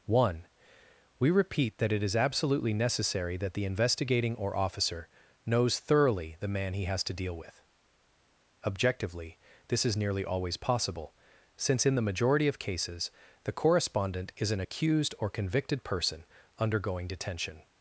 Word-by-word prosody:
One, 105 -8 +2 0.7
We 130 - +5
repeat 170 - +2
that 110 -1 +1
it 105 -1 +1
is 105 +1 0
absolutely 135 -1 +2
necessary 105 -6 0
that 95 -1 -4
the 105 - -3
Investigating 120 +4 +2
or 100 -4 -4
Officer 95 -3 0 0.4
knows 120 +1 +3
thoroughly 120 - +3
the 100 - -4
man 95 -2 -3
he 100 0 -3
has 95 -1 0
to - - -3
deal 90 -2 -5
with; 80 - -16 1.0
objectively 95 -6 -1 0.3
this 120 +1 +2
is 120 -5 +2
nearly 100 -2 -1
always 90 -2 -2
possible, 95 -11 -2 0.4
since 135 -3 +2
in 135 -1 +5
the 120 -5 +1
majority 130 +10 +3
of 140 -1 0
cases 85 -4 -3 0.3
the - - -3
correspondent 100 - +1
is 110 - 0
an 105 -4 -1
accused 155 - 0
or 105 -3 -3
convicted 125 - -2
person 80 -4 -1 0.4
undergoing 105 -5 -1
detention. 90 -4 -6
105 Hz, 150 wpm, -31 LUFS, 95-125 Hz, 1.0 s, We